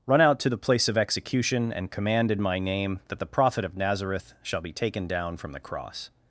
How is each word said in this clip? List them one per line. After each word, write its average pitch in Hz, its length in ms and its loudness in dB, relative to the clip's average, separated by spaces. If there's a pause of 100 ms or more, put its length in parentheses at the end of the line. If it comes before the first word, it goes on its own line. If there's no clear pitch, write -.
"Run 139 140 6
out 147 180 6
to - 100 0
the 120 80 0
place 120 320 2
of 107 80 2
execution 117 720 0
and 92 200 -6
command 110 400 0
in 101 100 0
my 92 160 0
name 95 520 -2
that 98 100 -8
the 98 80 -4
Prophet 127 360 2
of 90 140 -6
Nazareth 95 640 -2
shall 87 200 -4
be 82 120 -10
taken 107 320 -4
down 87 320 -4
from 78 140 -12
the 69 80 -12
cross!" - 520 -10 (180)